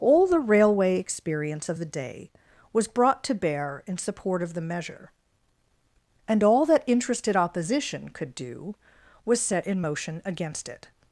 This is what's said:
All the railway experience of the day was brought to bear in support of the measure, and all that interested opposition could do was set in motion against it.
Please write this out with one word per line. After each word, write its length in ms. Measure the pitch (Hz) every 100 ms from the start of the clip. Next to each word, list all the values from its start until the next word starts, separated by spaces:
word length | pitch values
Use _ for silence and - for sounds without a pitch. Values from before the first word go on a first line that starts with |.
All 240 | 240 311
the 140 | 381 339
railway 580 | 233 208 208 202 185 185
experience 720 | 185 - - 151 151 151 -
of 100 | 160
the 80 |
day 460 | 160 156 123 - - _ _ _ _
was 160 | 226 220
brought 340 | - 247 -
to 100 | -
bear 480 | 214 165 147 143 139
in 120 | - 180
support 440 | - - 196 185
of 120 | 175
the 80 | 170
measure, 500 | 165 175 165 - - _ _ _ _ _ _ _ _ _ _ _
and 160 | - 214
all 240 | 208 240 311
that 180 | 302 -
interested 480 | 240 - 240 -
opposition 720 | 196 175 180 165 277 - 156 -
could 260 | - 127
do 440 | - 127 120 175 208 _ _ _ _
was 160 | - 233
set 260 | - 180 -
in 160 | 190
motion 400 | 160 147 - 160
against 460 | 196 165 165 151 139
it. 200 | 123 - _ _